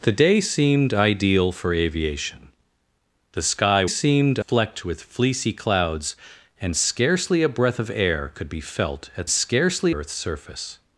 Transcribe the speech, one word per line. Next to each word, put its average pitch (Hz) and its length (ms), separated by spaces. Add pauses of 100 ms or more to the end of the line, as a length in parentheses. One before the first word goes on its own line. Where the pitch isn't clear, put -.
The 117 80
day 170 300
seemed 143 540
ideal 98 560
for 90 240
aviation; 78 760 (840)
the 82 100
sky 101 440
seemed 143 540
flecked 110 480
with 85 180
fleecy 123 480
clouds 85 640 (460)
and 90 160
scarcely 170 680
a 151 60
breath 123 320
of 110 100
air 85 420
could - 160
be 80 120
felt 76 560
at 85 120
scarcely 170 680
earth's 76 220
surface. - 680 (200)